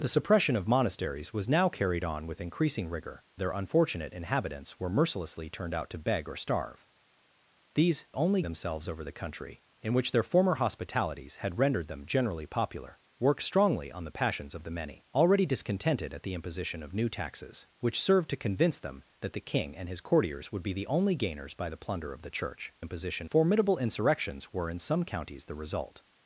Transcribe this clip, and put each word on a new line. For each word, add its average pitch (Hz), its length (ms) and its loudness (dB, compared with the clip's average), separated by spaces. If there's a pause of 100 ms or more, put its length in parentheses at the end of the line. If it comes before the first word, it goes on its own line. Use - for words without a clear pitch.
The 151 60 0
suppression 160 480 4
of 95 120 2
monasteries 92 640 2
was 101 160 -2
now 170 220 4
carried 90 340 2
on 78 220 -2
with 80 160 -6
increasing 90 480 0
rigor, 78 340 -8 (140)
their 92 160 0
unfortunate 98 580 2
inhabitants 85 720 -4
were 90 80 -2
mercilessly 90 600 0
turned 85 240 -6
out 80 180 -4
to 92 60 -8
beg 80 300 0
or 71 80 -8
starve. 73 500 -4 (880)
These, 160 400 4
only 185 280 2
themselves 82 480 -2
over 80 160 -6
the 76 80 -6
country, - 480 -8 (220)
in 110 100 0
which 127 200 2
their 113 100 4
former 185 320 4
hospitalities 92 840 -2
had 95 220 -2
rendered 117 300 2
them 71 180 -10
generally 98 400 0
popular, 73 520 -4 (200)
worked 139 240 2
strongly 135 500 2
on 85 120 -8
the 80 120 -10
passions 82 380 -2
of 82 80 -8
the 82 80 -8
many, 80 420 -6
already 180 320 6
discontented 107 680 0
at 76 80 -10
the 95 100 -2
imposition 82 500 -4
of 76 120 -10
new 113 160 2
taxes, - 560 -6 (140)
which 117 200 2
served 190 300 4
to 139 60 -2
convince 127 420 2
them 69 240 -10 (180)
that 101 140 -4
the 101 60 -4
king 76 360 -2
and 90 140 -8
his 92 100 -6
courtiers 90 500 0
would 95 120 -4
be 98 100 -2
the 95 140 -4
only 185 280 2
gainers 78 380 -4
by 87 160 -4
the 80 80 -8
plunder 78 380 -6
of 69 80 -14
the 71 80 -10
church; - 480 -6
imposition 82 500 -6
formidable 185 540 4
insurrections 110 760 0
were 87 160 -2
in 85 100 -4
some 170 260 0
counties 73 420 -6
the 76 80 -8
result. 78 480 -4 (240)